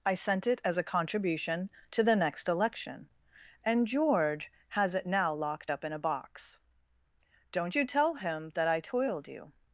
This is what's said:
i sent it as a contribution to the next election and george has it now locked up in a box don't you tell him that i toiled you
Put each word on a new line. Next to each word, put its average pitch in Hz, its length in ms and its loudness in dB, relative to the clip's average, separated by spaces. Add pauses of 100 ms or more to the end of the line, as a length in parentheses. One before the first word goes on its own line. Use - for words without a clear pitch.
i 190 100 4
sent 190 320 0
it 240 180 2
as 175 120 2
a 175 60 0
contribution 175 840 -2 (220)
to 226 120 2
the 220 120 6
next 165 320 2
election 170 640 -2 (560)
and 233 220 4
george 208 640 2 (180)
has 196 260 0
it 185 100 -2
now 180 280 0
locked 151 380 -4
up 147 140 -4
in 156 100 -4
a 156 60 -6
box - 600 -4 (920)
don't 175 260 -2
you 285 120 2
tell 294 280 2
him 160 400 -6
that 160 120 2
i 165 140 2
toiled 220 480 -4
you 135 240 -14 (200)